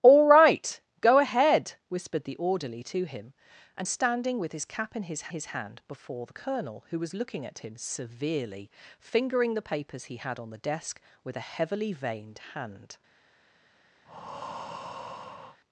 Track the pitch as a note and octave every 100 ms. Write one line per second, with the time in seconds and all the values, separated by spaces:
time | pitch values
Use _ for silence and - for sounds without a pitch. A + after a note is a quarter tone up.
0 | A#3+ C#4+ D4 D4 D#4+ D#3 - - _ _
1 | A3+ C4+ C4 A#3 D4+ G#3 - - _ F3+
2 | - D#3+ C#3 C3+ F3 F#3+ C3+ A#2 - F#3
3 | F3 B2+ A2 _ _ - - - F#3+ -
4 | B3 A#3+ B3 B3 D#3+ D#3+ - - A3 A3+
5 | F3 D3+ - E3 - C#3 G#2 A#2 - C#3
6 | - B2 A#2+ - - C4+ C#3 G#2+ _ E3
7 | E3 G3 A#3+ F3 B2 - A2+ A2+ - -
8 | A#2+ A#2 D3 D#3 A#2 G2 G2+ - - -
9 | - A#3 B3+ B3 A#3+ A3 - D3+ D3 C3
10 | - A#2+ C3+ A#2+ A2+ A2 D3 D#3 - -
11 | _ _ C3 B2 - - D#3+ G3+ G#3+ D#3
12 | B2+ A2 G#2+ G#2+ - D#3 A#2+ G2+ G#2 -
13 | _ _ _ _ _ _ _ _ _ _
14 | - - - - - - - - - -
15 | - - - - - - _